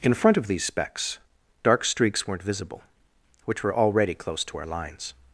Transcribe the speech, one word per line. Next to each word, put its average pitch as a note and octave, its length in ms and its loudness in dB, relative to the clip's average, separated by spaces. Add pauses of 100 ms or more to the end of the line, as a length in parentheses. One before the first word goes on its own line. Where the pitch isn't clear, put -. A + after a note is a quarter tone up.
In B2 120 6
front A3 200 6
of C3+ 120 -2
these F#2 180 -2
specks, - 540 -6 (440)
dark A#2+ 220 4
streaks - 420 0
weren't F#2 140 -6
visible, G2 400 -6 (640)
which - 180 -4
were G2 120 0
already G#2 400 2
close - 300 -8
to - 120 -12
our D#2 100 -10
lines. E2 480 -10 (200)